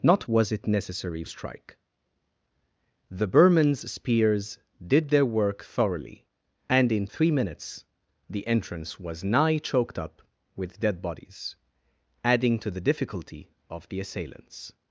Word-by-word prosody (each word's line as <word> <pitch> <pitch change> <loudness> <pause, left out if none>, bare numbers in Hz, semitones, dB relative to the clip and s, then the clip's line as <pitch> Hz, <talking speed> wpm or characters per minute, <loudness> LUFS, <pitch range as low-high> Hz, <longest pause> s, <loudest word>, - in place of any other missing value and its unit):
Not 185 +3 +5
was 115 -2 +3
it 105 0 -4
necessary 90 -5 -2
strike. - - -12 1.3
The 95 +3 -2
Burmans' 155 - +6
spears 110 -3 0 0.3
did 145 - +3
their 145 -2 +5
work 105 -4 -1
thoroughly - - -3 0.4
and, 130 -1 +5
in 105 -3 0
three 160 +10 +1
minutes, 120 - -3 0.5
the 100 0 -6
entrance 90 -8 -3
was 85 0 -9
nigh 155 +10 +3
choked 130 -5 -1
up - - -8 0.3
with 95 +1 -8
dead 105 -5 -1
bodies, 85 -4 -8 0.7
adding 120 -1 +3
to 110 - -5
the 95 -1 -7
difficulty - - -3 0.2
of 85 0 -11
the 95 - -6
assailants. 95 0 -10
110 Hz, 130 wpm, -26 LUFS, 95-125 Hz, 1.3 s, Burmans